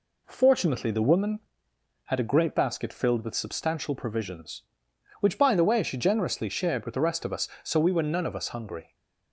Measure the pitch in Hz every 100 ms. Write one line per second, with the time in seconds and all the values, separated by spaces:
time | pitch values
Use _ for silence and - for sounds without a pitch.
0 | _ _ - - 262 262 170 127 117 107
1 | 117 180 208 214 _ _ _ _ _ _
2 | - 131 113 147 165 - 135 - 113 -
3 | 123 120 110 - - - 160 160 - 143
4 | 120 110 92 85 82 - _ _ _ _
5 | _ - 202 - 277 190 170 233 160 127
6 | 175 220 156 - 104 - 180 127 113 131
7 | 165 - 98 92 - - - 156 165 175
8 | 151 175 147 95 - 120 110 82 - _
9 | _ _ _